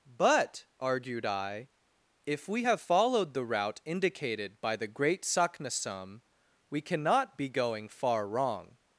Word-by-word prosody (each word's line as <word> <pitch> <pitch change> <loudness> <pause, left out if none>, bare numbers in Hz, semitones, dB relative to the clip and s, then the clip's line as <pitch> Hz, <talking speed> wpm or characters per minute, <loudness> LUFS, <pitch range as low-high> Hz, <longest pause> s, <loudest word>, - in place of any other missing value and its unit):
"But," 125 -4 +3
argued 130 -2 -2
I, 100 +5 -4 0.6
"if 145 0 -3
we 220 +5 -1
have 235 -4 +3
followed 195 - +3
the 130 -2 -2
route 105 -3 -1
indicated 115 - -2
by 110 0 -1
the 110 - -4
great 145 - 0
Saknussemm, 120 - -1 0.5
we 145 +1 -3
cannot 170 - +2
be 140 -2 -3
going 115 -4 -2
far 115 -3 0
wrong." - - -2
130 Hz, 135 wpm, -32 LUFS, 110-170 Hz, 0.6 s, But